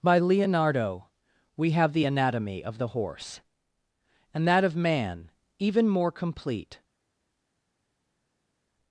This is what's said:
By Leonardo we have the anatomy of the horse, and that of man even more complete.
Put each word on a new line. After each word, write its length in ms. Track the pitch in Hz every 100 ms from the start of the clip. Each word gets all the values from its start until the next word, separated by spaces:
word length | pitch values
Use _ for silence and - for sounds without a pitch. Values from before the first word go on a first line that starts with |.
By 140 | 175 175
Leonardo 920 | 175 196 196 170 156 135 107 90 - _ _ _ _
we 160 | - 165
have 220 | 160 160
the 120 | 156
anatomy 580 | 139 139 131 120 104 92
of 160 | 110 113
the 80 | 120
horse, 520 | 123 95 69 - - _ _ _ _ _ _ _ _ _
and 140 | 160 165
that 160 | 180
of 120 | 190
man 540 | 160 170 151 104 85 87 _ _ _
even 280 | 202 208 226
more 240 | 185 175
complete. 680 | - 175 - 147 107 - - _ _ _ _ _ _ _ _ _ _ _ _ _ _ _ _ _ _ _ _ _